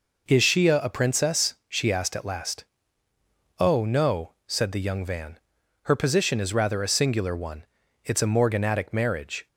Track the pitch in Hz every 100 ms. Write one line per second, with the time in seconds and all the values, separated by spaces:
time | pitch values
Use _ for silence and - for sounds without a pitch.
0 | _ _ - 135 - 180 175 147 120 -
1 | 127 127 147 160 - - _ - 117 92
2 | 90 - 98 90 - - - _ _ _
3 | _ _ _ _ _ - 180 139 110 127
4 | 151 90 82 _ _ - 107 101 95 95
5 | 92 85 78 82 _ _ _ _ - 143
6 | 143 170 - 113 95 110 107 101 98 -
7 | 139 110 92 87 85 78 - _ _ _
8 | - 113 110 113 120 107 104 107 98 110
9 | 117 82 69 - -